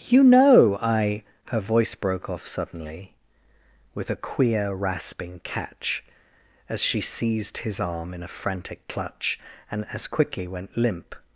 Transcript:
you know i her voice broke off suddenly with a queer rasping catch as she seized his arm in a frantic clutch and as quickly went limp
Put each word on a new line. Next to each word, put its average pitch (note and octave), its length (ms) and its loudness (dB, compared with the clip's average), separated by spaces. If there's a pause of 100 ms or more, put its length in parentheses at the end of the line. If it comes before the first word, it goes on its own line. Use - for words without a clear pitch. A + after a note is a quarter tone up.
you C4 160 6
know B3 580 8
i G#2+ 420 0 (220)
her A#2+ 140 -2
voice A2 360 0
broke F#2 320 -4
off F2+ 200 -8
suddenly E2 640 -8 (800)
with - 160 -6
a G#2+ 60 -2
queer A2 580 0
rasping F2+ 680 -6
catch - 600 -8 (640)
as G#2+ 140 -4
she - 200 -2
seized A2 580 -2
his G2+ 200 -6
arm F2 340 -6
in F2 100 -10
a F2 100 -12
frantic - 540 -8
clutch - 520 -8 (300)
and G#2+ 240 -6
as A2 140 -6
quickly G2+ 400 -2
went F#2 280 -10
limp A2+ 400 -2 (200)